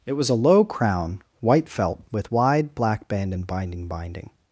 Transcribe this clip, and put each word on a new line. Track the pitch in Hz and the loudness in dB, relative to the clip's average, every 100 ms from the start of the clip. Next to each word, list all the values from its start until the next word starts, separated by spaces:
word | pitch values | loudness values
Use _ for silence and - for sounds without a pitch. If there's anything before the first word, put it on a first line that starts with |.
It | - | -4
was | 139 135 | -2 0
a | 117 | 4
low | 131 196 | 6 6
crown, | 214 - 113 92 82 98 _ _ | 4 0 0 0 -4 -8 _ _
white | 113 147 156 | 2 2 2
felt, | - 92 - - | -2 -2 -2 -6
with | 107 - | -6 -2
wide | 117 127 147 151 - | 2 2 2 -2 -2
black | 113 107 - | -2 -2 -4
band | 101 98 | -4 -4
and | 92 92 | -4 -6
binding | 92 92 87 87 | -6 -6 -8 -8
binding. | 87 85 85 - _ _ | -8 -8 -12 -16 _ _